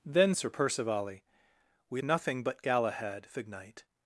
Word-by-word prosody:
Then 185 +5 +6
Sir - - -1
Percivale: 105 -8 -1 0.7
We 130 +1 -4
nothing 155 -4 0
but 130 - -3
Galahad, 110 -5 0
the - - -6
knight. 95 +2 -14
125 Hz, 135 wpm, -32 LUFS, 100-140 Hz, 0.7 s, Then